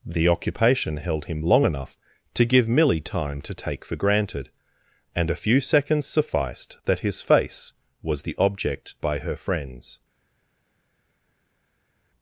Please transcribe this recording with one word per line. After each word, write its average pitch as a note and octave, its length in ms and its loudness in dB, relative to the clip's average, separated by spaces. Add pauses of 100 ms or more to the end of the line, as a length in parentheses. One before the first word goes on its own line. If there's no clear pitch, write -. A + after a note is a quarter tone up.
The E2+ 220 2
occupation F2 680 0
held D#2 280 -4
him D#2 180 -4
long A2+ 220 4
enough C#2+ 320 -4 (380)
to A#2 120 4
give A#2+ 220 4
Milly A#2+ 320 2
time D2 420 -4
to - 120 -10
take - 300 -6
for E2+ 120 -6
granted G2 540 0 (640)
and E2 160 0
a D2+ 60 0
few A#2 240 2
seconds D3 460 2
sufficed - 800 -2
that F#2 160 0
his G2+ 200 -4
face - 520 0 (300)
was D2+ 200 -2
the D#2 160 -6
object F#2+ 600 -2
by D2+ 200 -2
her D#2+ 160 -4
friends. C#2 640 -6 (2250)